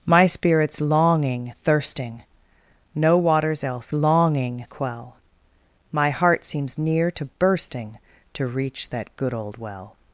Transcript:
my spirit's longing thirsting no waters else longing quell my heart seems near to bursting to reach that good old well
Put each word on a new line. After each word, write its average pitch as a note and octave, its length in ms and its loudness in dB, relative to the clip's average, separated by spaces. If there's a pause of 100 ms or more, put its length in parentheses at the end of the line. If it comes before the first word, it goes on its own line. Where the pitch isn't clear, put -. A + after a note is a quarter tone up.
my E3+ 220 6
spirit's D#3+ 540 2
longing D3+ 720 0 (100)
thirsting C3 600 0 (720)
no D#3 220 4
waters D#3 460 0
else B2 300 -6
longing D3 760 2
quell A#2+ 480 -8 (760)
my D3 180 2
heart E3+ 340 2
seems C#3+ 340 -4
near D#3+ 340 0
to - 140 -8
bursting B2+ 720 -2 (360)
to C3+ 120 -4
reach C3 440 -6
that - 260 -8
good B2+ 180 -4
old G#2+ 240 -8
well G#2 380 -12 (180)